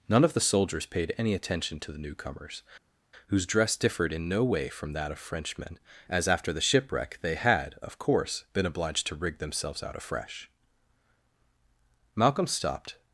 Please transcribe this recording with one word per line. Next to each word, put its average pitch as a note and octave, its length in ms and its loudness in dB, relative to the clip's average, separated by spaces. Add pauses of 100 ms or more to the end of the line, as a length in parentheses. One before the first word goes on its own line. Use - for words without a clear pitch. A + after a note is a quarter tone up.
None A#2 140 8
of D#3+ 100 4
the - 60 2
soldiers - 460 2
paid E2+ 320 -2
any A2 160 0
attention D#2+ 480 -4
to - 100 -10
the D2+ 80 -10
newcomers, D2 640 -12 (640)
whose F#2+ 180 2
dress A2 300 4
differed E2+ 360 0
in E2 160 -4
no G#2 160 2
way E2+ 240 0
from - 240 -8
that D2+ 180 -4
of C#2+ 80 -8
Frenchmen, - 600 -8 (300)
as F2+ 200 0
after F2 240 2
the D2+ 80 -4
shipwreck - 600 2
they E2 140 -2
had, F#2+ 460 2
of - 180 -12
course, - 540 0
been F#2+ 140 2
obliged D#2+ 400 -2
to - 80 -6
rig D2+ 240 -4
themselves - 440 -6
out - 140 -8
afresh. - 540 -8 (1600)
Malcolm C#3 320 4
stopped - 500 -4 (160)